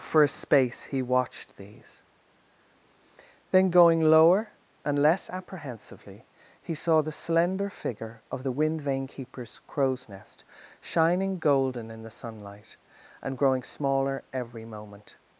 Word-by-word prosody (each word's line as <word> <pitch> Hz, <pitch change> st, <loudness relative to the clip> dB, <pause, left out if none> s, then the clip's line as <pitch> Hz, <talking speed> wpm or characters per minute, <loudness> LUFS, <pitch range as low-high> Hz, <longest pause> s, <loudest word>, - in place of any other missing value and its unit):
For 155 Hz, -1 st, +4 dB
a -, -, +4 dB
space 135 Hz, -3 st, +3 dB
he 135 Hz, -2 st, -3 dB
watched 125 Hz, 0 st, -2 dB
these. 100 Hz, +1 st, -12 dB, 1.5 s
Then 185 Hz, 0 st, +5 dB
going 170 Hz, -2 st, +6 dB
lower 165 Hz, +7 st, +5 dB, 0.3 s
and 145 Hz, -1 st, -1 dB
less 155 Hz, +6 st, +3 dB
apprehensively, 175 Hz, -, -10 dB, 0.3 s
he 165 Hz, -, -6 dB
saw 160 Hz, 0 st, +4 dB
the 155 Hz, -, -5 dB
slender 175 Hz, +5 st, +2 dB
figure 115 Hz, -, -8 dB
of 130 Hz, -, -6 dB
the 135 Hz, -, -1 dB
Wind 155 Hz, +4 st, -1 dB
Vane 135 Hz, -2 st, -3 dB
keeper's 130 Hz, -3 st, -9 dB
crow's 130 Hz, -4 st, -2 dB
nest 100 Hz, +1 st, -9 dB, 0.4 s
shining 180 Hz, +4 st, +1 dB
golden 135 Hz, -7 st, 0 dB
in 110 Hz, 0 st, -11 dB
the 115 Hz, 0 st, -5 dB
sunlight 105 Hz, -2 st, -9 dB, 0.5 s
and 135 Hz, -1 st, -5 dB
growing 130 Hz, -2 st, +1 dB
smaller 135 Hz, -1 st, -1 dB
every 120 Hz, -3 st, -7 dB
moment. 105 Hz, -2 st, -13 dB
135 Hz, 135 wpm, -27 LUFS, 120-160 Hz, 1.5 s, going